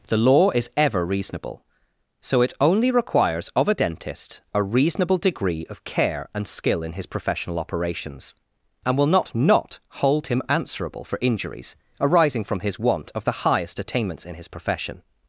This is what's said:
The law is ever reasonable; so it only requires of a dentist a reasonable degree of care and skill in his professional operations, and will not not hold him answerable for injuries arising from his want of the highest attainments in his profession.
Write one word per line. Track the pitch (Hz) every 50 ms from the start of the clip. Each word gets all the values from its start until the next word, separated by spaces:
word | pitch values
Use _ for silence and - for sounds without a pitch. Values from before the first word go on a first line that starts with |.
| _
The | - 113
law | 110 113 127 135 151 185 196
is | - 123 120 - _
ever | 143 151 139 107 92 87
reasonable; | 87 98 98 98 - - 78 - 60 55 - _ _ _ _ _ _ _ _ _ _ _ _
so | - - - 123
it | 123 117 - _
only | 139 156 185 214 233 254
requires | 240 247 233 - - 135 107 87 82 85 85 - _
of | 123 147 -
a | 214
dentist | - 107 85 82 - - - 71 - - - - - _ _ -
a | 104 101
reasonable | 98 107 127 139 165 - - 185 165 190 175
degree | - 190 - - 98 92 85 80 80 -
of | 101 - _
care | - - - 143 98 78 71 71 - -
and | 104 104
skill | - - - - 131 104 85 80
in | 80 80
his | 92 90
professional | - - 104 - 95 87 - - 92 85 85
operations, | 80 - - 85 87 87 85 - - 73 69 67 - - - _ _ _ _ _ _ _ _ _ _
and | 127 131
will | 135 143
not | 147 175 190 - - -
not | 113 131 180 214 135 - - - - _ _ - -
hold | - 135 147 151 147
him | - 123 127 -
answerable | - 139 165 - - - - 90 80 - 53 -
for | - - -
injuries | 120 127 117 98 - 78 52 - - - - _ _ _ _ _
arising | 139 143 165 170 160 143 - 117 104
from | - 110 90
his | 98 104 95 -
want | 110 120 101 78 73 - -
of | - -
the | - 113 - -
highest | 165 135 101 87 - -
attainments | - 98 - - 127 113 92 82 - -
in | 87 82
his | 80 80
profession. | - - 85 - - 92 - - - - 85 _ _ _ _ _